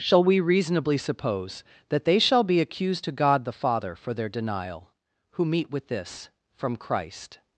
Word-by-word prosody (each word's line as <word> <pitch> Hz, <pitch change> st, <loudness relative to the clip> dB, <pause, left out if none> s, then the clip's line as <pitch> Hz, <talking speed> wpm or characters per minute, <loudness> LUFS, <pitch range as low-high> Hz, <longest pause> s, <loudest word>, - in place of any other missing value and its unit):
shall 180 Hz, -3 st, +6 dB
we 190 Hz, +1 st, +5 dB
reasonably 175 Hz, -5 st, +2 dB
suppose, 95 Hz, -7 st, -5 dB, 0.3 s
that 150 Hz, -, -1 dB
they 170 Hz, +5 st, +5 dB
shall 245 Hz, +2 st, +6 dB
be 180 Hz, -4 st, +3 dB
accused 185 Hz, +2 st, -2 dB
to 165 Hz, -, -4 dB
God 140 Hz, -3 st, +3 dB
the 125 Hz, -, -6 dB
Father 105 Hz, -9 st, -2 dB
for 120 Hz, -, -7 dB
their 115 Hz, -2 st, -5 dB
denial, 95 Hz, -6 st, -7 dB, 0.4 s
who 175 Hz, -, -1 dB
meet 160 Hz, -2 st, -1 dB
with 140 Hz, -1 st, -7 dB
this -, -, -8 dB, 0.3 s
from 125 Hz, -3 st, -4 dB
Christ? -, -, -7 dB
145 Hz, 175 wpm, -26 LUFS, 115-175 Hz, 0.4 s, shall